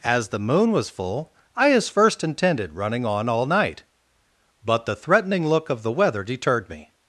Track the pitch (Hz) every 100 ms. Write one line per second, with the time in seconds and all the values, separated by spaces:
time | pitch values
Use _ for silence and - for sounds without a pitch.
0 | 117 120 110 107 107 156 226 190 110 -
1 | 92 117 160 _ _ - 285 254 - -
2 | 220 - 160 147 185 143 92 80 104 120
3 | 120 104 117 117 131 190 143 78 _ _
4 | _ _ _ _ _ _ 107 113 - 104
5 | 151 202 190 196 156 160 160 120 110 127
6 | 196 107 95 127 - 120 92 78 - _